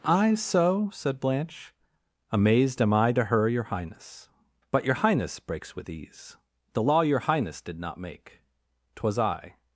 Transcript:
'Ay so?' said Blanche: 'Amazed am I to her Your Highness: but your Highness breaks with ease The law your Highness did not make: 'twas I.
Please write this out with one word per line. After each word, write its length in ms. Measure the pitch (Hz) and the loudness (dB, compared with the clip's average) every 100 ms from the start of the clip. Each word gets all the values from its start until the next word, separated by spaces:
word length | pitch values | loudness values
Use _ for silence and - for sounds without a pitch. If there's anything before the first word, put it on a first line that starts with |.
'Ay 300 | - 180 220 | 2 4 4
so?' 560 | 214 - 185 170 190 208 | 2 2 2 4 2 -2
said 280 | - 143 135 | -4 -4 -2
Blanche: 540 | 135 131 165 - - _ _ _ _ _ _ | -2 -2 -4 -12 -20 _ _ _ _ _ _
'Amazed 500 | 98 104 117 135 127 | 2 4 6 4 2
am 120 | 107 | 2
I 180 | 107 117 | 4 4
to 140 | 123 | 2
her 220 | 107 113 110 | 2 2 2
Your 160 | 120 | -2
Highness: 680 | 117 90 82 - - - - _ _ _ _ | -4 -6 -8 -12 -20 -20 -20 _ _ _ _
but 120 | 131 | 0
your 120 | 131 | 0
Highness 440 | 127 220 170 80 - | 0 2 2 -2 -8
breaks 360 | - 82 - | -8 -8 -8
with 140 | - - | -12 -10
ease 480 | 82 - - - - _ _ _ | -12 -12 -18 -20 -20 _ _ _
The 80 | - | -2
law 200 | 113 156 | 2 2
your 180 | 156 131 | 2 0
Highness 420 | - 160 92 - | 0 0 -2 -6
did 180 | - 82 | -12 -8
not 200 | 85 82 | -10 -8
make: 420 | 90 - - _ _ _ _ _ _ | -12 -12 -20 _ _ _ _ _ _
'twas 240 | - 110 104 | -6 -4 0
I. 360 | 107 80 85 _ _ | -2 -4 -10 _ _